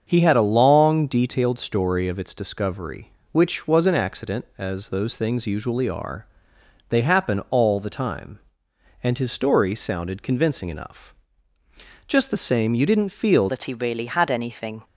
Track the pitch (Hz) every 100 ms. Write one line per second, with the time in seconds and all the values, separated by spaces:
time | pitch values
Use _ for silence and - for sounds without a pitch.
0 | _ 170 170 127 104 113 131 147 156 156
1 | 147 120 123 - 123 123 - 104 92 90
2 | 92 92 87 - 101 - 98 95 82 53
3 | - _ _ 156 170 - - 160 180 156
4 | 95 - - 107 - - 95 95 101 95
5 | 110 - 113 120 110 101 120 120 123 85
6 | - - - _ _ _ _ _ _ 117
7 | 120 185 185 101 - 127 110 101 101 -
8 | 127 73 - 104 _ _ _ _ _ _
9 | 123 123 127 - 285 202 95 107 - 90
10 | 87 98 - 127 160 143 87 76 - -
11 | - _ _ _ _ _ _ - - -
12 | - 269 - 202 - 120 110 117 151 214
13 | 202 - 220 151 95 - - 117 120 117
14 | 120 170 170 120 120 - 110 110 -